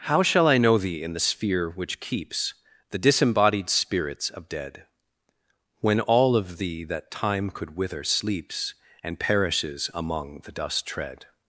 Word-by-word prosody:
How 155 +4 +4
shall 180 -3 +5
I 140 -4 +7
know 115 -2 +6
thee 90 -5 -5
in 85 0 -6
the 85 - -7
sphere 90 -3 +1
which 90 +1 -6
keeps - - -4 0.3
The - - -5
disembodied 105 -5 +4
spirits 70 -1 0
of - - -15
dead, 70 - -9 0.9
When 105 0 +2
all 120 +3 +5
of 90 -6 -1
thee 85 -3 -5
that - - -7
time 100 -1 -2
could 80 -3 -10
wither 95 0 -4
sleeps 100 -7 -1 0.3
And 85 +1 -7
perishes 85 -8 0
among 80 -4 -6
the - - -15
dust - - -3
tread? - - -8
95 Hz, 155 wpm, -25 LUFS, 85-110 Hz, 0.9 s, I